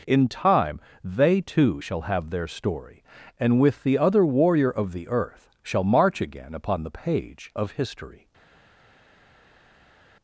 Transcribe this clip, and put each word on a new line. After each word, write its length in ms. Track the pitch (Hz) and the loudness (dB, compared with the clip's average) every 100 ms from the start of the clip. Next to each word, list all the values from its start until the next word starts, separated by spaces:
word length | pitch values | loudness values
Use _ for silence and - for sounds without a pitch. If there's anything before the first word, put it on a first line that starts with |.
| - | 2
In 200 | 135 127 | 2 2
time, 520 | - 190 175 78 76 - - | 2 2 2 0 -6 -16 -16
they 380 | 92 95 147 190 | -10 0 2 2
too 400 | - - 135 71 | 0 2 2 2
shall 220 | - 87 | -6 -8
have 280 | 90 95 78 | -2 -4 -2
their 180 | 87 82 | -6 -6
story, 560 | - 107 78 62 - _ - - _ | -4 -4 -4 -10 -20 _ -20 -20 _
and 200 | 120 120 | 2 4
with 240 | 139 - | 4 2
the 140 | 135 135 | 0 2
other 280 | 160 208 170 | 2 2 2
warrior 440 | 127 170 165 131 | 4 4 4 2
of 220 | - 101 | 0 -4
the 160 | 87 85 | -6 -4
earth 420 | 120 85 - _ _ | -4 -4 -10 _ _
shall 220 | - 104 | -4 -2
march 380 | 95 123 185 - | 2 4 4 0
again 320 | 76 69 65 | -8 -8 -14
upon 300 | 80 - 90 | -10 -4 -4
the 60 | 78 | -4
page 640 | - 165 147 - - - | -8 -4 -4 -6 -18 -14
of 160 | - 104 | -8 -6
history." 560 | - 131 - - - _ _ _ _ _ _ _ _ _ _ _ _ _ _ _ _ _ _ _ _ | -6 -8 -8 -18 -18 _ _ _ _ _ _ _ _ _ _ _ _ _ _ _ _ _ _ _ _